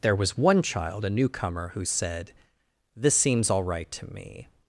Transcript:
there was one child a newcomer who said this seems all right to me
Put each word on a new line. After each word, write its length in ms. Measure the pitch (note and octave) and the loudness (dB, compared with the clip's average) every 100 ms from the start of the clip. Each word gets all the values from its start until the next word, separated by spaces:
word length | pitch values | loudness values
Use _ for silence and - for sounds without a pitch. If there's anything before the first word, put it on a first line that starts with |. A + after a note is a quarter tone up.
there 140 | A2+ | 4
was 220 | G2+ G2 - | 4 2 4
one 240 | D#3+ G3 | 4 4
child 440 | - G2 E2 G2 | 2 -4 -6 -4
a 40 | G2+ | -2
newcomer 600 | G#2 C3 - F#2+ E2+ F2 | 0 0 0 -6 -4 -8
who 160 | - | -6
said 460 | F2+ - F2 E2+ E2+ _ _ _ _ _ _ | -4 -2 -4 -6 -10 _ _ _ _ _ _
this 200 | - C#3 | 0 2
seems 360 | - C#3+ A#2+ A2 | 4 4 2 2
all 140 | F#2+ | 0
right 260 | F2+ E2+ E2 | 0 -4 -6
to 200 | - - | -10 -12
me 360 | - - - - _ | -14 -14 -16 -20 _